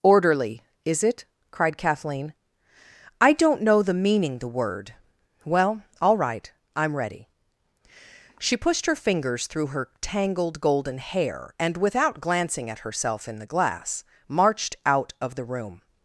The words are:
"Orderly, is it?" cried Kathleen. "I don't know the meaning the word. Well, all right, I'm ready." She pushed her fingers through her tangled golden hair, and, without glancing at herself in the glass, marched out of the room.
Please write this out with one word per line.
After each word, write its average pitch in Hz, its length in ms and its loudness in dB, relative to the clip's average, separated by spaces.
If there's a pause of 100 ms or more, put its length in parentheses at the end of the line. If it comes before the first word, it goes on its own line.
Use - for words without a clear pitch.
"Orderly, 156 580 4 (220)
is 160 200 -2
it?" 233 220 0 (260)
cried 160 260 0
Kathleen. 151 560 -2 (840)
"I 269 140 6
don't 302 280 4
know 214 220 6
the 185 100 0
meaning 185 460 2
the 123 80 -6
word. 104 480 -4 (480)
Well, 185 400 0 (160)
all 202 160 4
right, 120 360 -4 (220)
I'm 151 220 -2
ready." 110 320 -6 (1080)
She - 180 0
pushed - 300 0
her 311 100 0
fingers 139 500 -2
through 151 220 -4
her 135 220 -6 (100)
tangled 180 640 -4
golden 139 380 0
hair, 120 600 -4
and, 165 180 -2
without 202 440 0
glancing 160 500 -2
at 110 100 -10
herself 110 480 -6
in 110 120 -10
the 107 60 -12
glass, 139 580 -4 (240)
marched 190 480 0 (100)
out 139 360 2
of 127 140 -6
the 127 100 -8
room. 113 360 -10 (220)